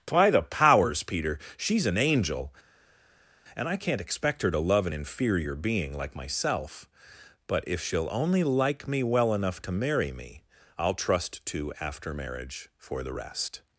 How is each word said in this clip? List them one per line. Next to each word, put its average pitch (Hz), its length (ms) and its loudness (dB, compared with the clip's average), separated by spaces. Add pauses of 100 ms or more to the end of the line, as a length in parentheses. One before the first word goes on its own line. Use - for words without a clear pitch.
"By 180 240 6
the 135 120 6
powers, 101 640 6
Peter, 78 360 -4 (160)
she's 208 300 0
an 95 120 2
angel, 95 560 0 (1000)
and 127 140 -4
I 180 80 -4
can't 165 240 -2
expect - 420 -2
her 98 80 4
to 78 100 0
love 92 260 4
an 82 80 -2
inferior 78 640 0
being 82 400 -2
like 69 180 -6
myself; 71 760 -4 (580)
but 90 200 0
if 87 140 -2
she'll 82 320 -2
only 170 320 2
like 135 420 0
me 139 160 -2
well 120 300 4
enough 98 300 0
to 95 100 -6
marry 110 400 0
me, 62 300 -14 (340)
I'll 90 180 0
trust - 540 -2
to 73 320 -4
after 76 340 -8
marriage 64 640 -10
for 65 280 -6
the 65 100 -6
rest." - 480 -8 (180)